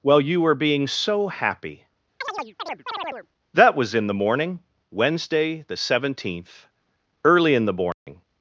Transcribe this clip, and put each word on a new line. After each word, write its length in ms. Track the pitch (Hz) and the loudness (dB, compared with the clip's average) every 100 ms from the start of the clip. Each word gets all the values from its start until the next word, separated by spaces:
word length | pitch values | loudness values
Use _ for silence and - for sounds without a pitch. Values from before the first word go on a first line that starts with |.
"Well 180 | 139 147 | 6 4
you 200 | 143 175 | 4 0
were 140 | 165 | 2
being 320 | 139 151 143 139 | 2 0 0 -2
so 400 | - - 208 98 | -4 -2 -2 -4
happy." 580 | - 110 95 80 73 _ _ _ _ 539 415 269 359 349 349 - 415 339 247 175 _ _ | -4 -4 -4 -12 -16 _ _ _ _ -12 -10 -12 -14 -12 -12 -10 -10 -10 -12 -16 _ _
"That 220 | - 240 135 | 6 6 6
was 180 | 113 | 0
in 140 | 113 104 | 0 -2
the 60 | |
morning 460 | 98 104 127 165 180 _ _ _ | 0 0 0 -2 -8 _ _ _
Wednesday 760 | 92 131 160 - 160 160 160 147 | 0 0 0 -2 -2 -2 -4 -10
the 80 | 90 | -8
seventeenth 920 | - 123 139 131 104 87 87 - _ _ _ _ _ _ | -2 0 0 -6 -8 -8 -12 -20 _ _ _ _ _ _
early 300 | 151 175 160 | 4 4 4
in 120 | 127 107 | 2 2
the 80 | |
morning. 480 | 92 90 - - 87 _ _ | -2 -4 -4 -14 -20 _ _